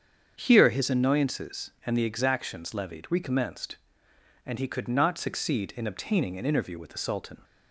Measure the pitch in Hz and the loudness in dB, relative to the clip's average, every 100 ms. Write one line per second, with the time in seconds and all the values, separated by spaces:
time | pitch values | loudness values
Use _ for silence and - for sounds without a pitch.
0 | _ _ _ - - 233 135 113 131 127 | _ _ _ -12 8 10 10 6 0 2
1 | 127 147 139 - 76 - - _ - 120 | 2 2 0 -4 -10 -10 -14 _ -2 0
2 | 113 107 131 131 - 85 85 107 95 80 | 0 0 0 0 -4 -10 -8 -6 -6 -8
3 | - 180 180 131 107 - - - _ _ | -4 -2 0 0 0 -6 -12 -14 _ _
4 | _ _ _ _ - 120 131 - 107 123 | _ _ _ _ -8 -4 -4 -4 -2 2
5 | 160 165 - - - 123 98 - 110 - | 2 0 -6 -4 -2 -2 -2 -4 -6 -6
6 | - 208 104 92 127 147 95 85 82 - | -2 0 0 -2 0 0 -2 -8 -10 -8
7 | - 101 - - - _ _ | -4 -4 -6 -18 -20 _ _